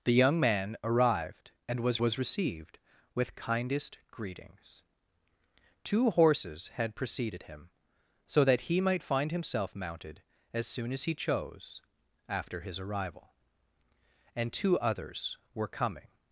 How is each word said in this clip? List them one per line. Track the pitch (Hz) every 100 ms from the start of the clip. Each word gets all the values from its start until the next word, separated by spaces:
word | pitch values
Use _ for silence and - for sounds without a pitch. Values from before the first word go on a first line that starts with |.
The | -
young | 120 127 165
man | 131 101 98 110
arrived | 113 120 123 95 80 - - _ -
and | 123
was | 120 120
was | 117 117
received | 123 - 170 80 80 - _ _ _
with | - 123 -
kindest | - 117 123 143 - - _
greetings. | - 101 85 82 101 - - _ _ _ _ _ _ _ _ _ _
Two | - 208 247
horses | 170 160 147 87 80 -
had | - 113 -
preceded | 127 - 113 90
him, | - 76 78 _ _ _ _ _ _
so | 151
that | 135 127
he | - 175
might | 190 185
find | - 135 151
himself | 170 165 120 98 101
mounted | 90 82 80 78 _ _ _
as | 117 117
soon | - 117
as | 135
he | -
chose | 156 - 120 73 - - - _ _ _ _ -
after | 98 - 87
his | 92 90
arrival, | 95 101 92 82 - _ _ _ _ _ _ _ _ _ _
and | - 117
two | - 196 180
others | 117 104 69 - - - _
were | 110 107
coming. | - 120 76 - _ _